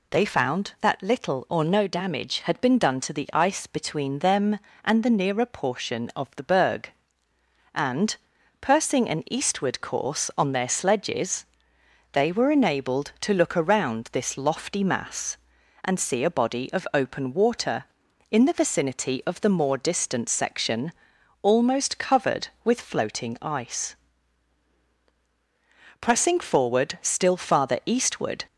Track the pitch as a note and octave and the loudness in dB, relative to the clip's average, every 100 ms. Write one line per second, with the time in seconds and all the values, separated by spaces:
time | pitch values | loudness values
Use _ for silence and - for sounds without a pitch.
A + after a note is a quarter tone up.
0 | _ D3 G#3 - B2+ E3+ G3+ - G#3 - | _ 0 2 2 0 -2 -6 -2 -2 0
1 | F#3+ B3 - C3+ - E3+ D#3 G3+ G3 E3+ | -2 -2 0 -4 -2 0 2 2 0 -2
2 | F#3+ C3 C3+ - - E3+ B3 B3+ D3+ C3 | -4 -6 -6 -6 -2 0 2 4 2 0
3 | - D3+ C#3 D#3 F3+ - - D#3 - D#3 | -4 -6 -2 2 2 0 -8 -8 -4 -4
4 | C#3 C#3 F3+ G3+ G#3 G#3 - - - A3+ | -4 0 2 2 2 -2 -8 -8 0 2
5 | A#3+ A3 F#3 G3+ A#3+ - C3+ B2 - A#2+ | 4 2 2 0 -4 -2 -4 -4 -6 -6
6 | A#2 - C3+ - C3+ F#3 C#3+ G#2+ - _ | -6 -6 -8 -10 2 4 4 0 -8 _
7 | _ _ _ _ _ _ _ - C#3 B2+ | _ _ _ _ _ _ _ -4 -2 0
8 | G#3+ - _ _ _ _ - D4+ - C#4 | -2 -2 _ _ _ _ 2 2 4 0
9 | A#3 - - B3+ - - C3+ A2+ - B2+ | 2 -2 -4 -2 -2 0 -4 -4 -6 -4
10 | B2+ D3 - - D3 C3 B2+ - F#3 G#3 | -2 -4 -4 0 0 0 -2 0 2 0
11 | - - F#3 - - _ _ _ _ _ | 0 -6 -4 -6 -10 _ _ _ _ _
12 | _ C#3 D3 F#3 C4 D4+ G#3 C#3 C3 C3 | _ 0 2 2 4 4 4 0 -2 -2
13 | D3 - - G3 E3 F3+ D#3+ G#3+ D3 A2+ | -4 -8 -2 2 2 2 2 2 2 -4
14 | A2+ C3 - - C#3 D#3+ - G3+ F#3+ B2+ | -4 -6 -6 -2 -2 -2 -2 0 2 0
15 | - - - - _ _ _ _ - F#3 | -2 -8 -8 -10 _ _ _ _ -2 -2
16 | - B2 D#3 C#3 A2+ A#2+ C3 F3+ - D3 | 0 0 0 0 0 -2 -4 -6 0 0
17 | C3 - C3 D3 A3+ A3+ - A#2+ - _ | 0 -4 -6 0 0 0 -4 -4 -8 _
18 | _ _ _ G#3+ C4+ E4+ D#4+ - C#3 - | _ _ _ 4 4 4 0 0 -2 -2
19 | - C3 - F3 G#3+ F#3 C#3 C3+ - C#4 | -4 -4 -4 0 0 2 2 0 0 -2
20 | - A#3+ A3 - - - - A2+ D#3+ - | -2 -4 -2 -2 -2 -4 -2 -2 -4 -10
21 | _ _ _ _ G3 A3+ A#3+ C#4 - - | _ _ _ _ 4 4 4 0 -2 -6
22 | - - - - - _ A3 A#3+ - D#3 | 2 2 2 -4 -8 _ 0 0 -2 -4
23 | G#2+ - A#2+ A#2+ D#3 D3 A#2 - - - | -2 -4 -8 -8 -6 -6 -6 -8 -8 -12
24 | _ _ _ _ _ _ _ _ _ _ | _ _ _ _ _ _ _ _ _ _
25 | _ _ _ _ _ _ _ _ - _ | _ _ _ _ _ _ _ _ -20 _
26 | - A#3 - F4 - D3+ B2 B2+ C#3+ - | 0 2 2 0 2 2 4 0 0 -4
27 | - - F3+ F3+ - D#3 C3+ B2+ - B3 | -4 2 2 2 2 2 2 -2 -2 -2
28 | - - - - - | -2 -2 -6 -6 -10